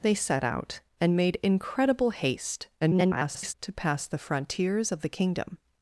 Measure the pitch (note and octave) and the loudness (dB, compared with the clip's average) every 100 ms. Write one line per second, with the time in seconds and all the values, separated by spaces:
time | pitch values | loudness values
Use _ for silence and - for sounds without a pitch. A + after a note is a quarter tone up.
0 | A3 G#3 - C3+ B2+ B1+ - - _ _ | 4 2 2 0 2 -2 -6 -12 _ _
1 | F3 F3 F3+ - G3 F#3+ - - C4+ C4 | 2 4 2 2 2 2 0 0 2 4
2 | A#3+ - C#3 - - - - _ D#3+ F3+ | 0 0 -2 -2 -6 -10 -12 _ 2 4
3 | F#3 - D3 - - - - - E3 D3 | 4 2 -2 -4 -10 -10 -10 -4 -2 -2
4 | - D3 - C#3+ D3 - F#3 G#3 A3+ E3 | -4 -8 -4 -4 -2 -2 0 0 -2 -4
5 | E3 - F#3 F3+ - F3 _ _ | -6 0 0 0 -6 -10 _ _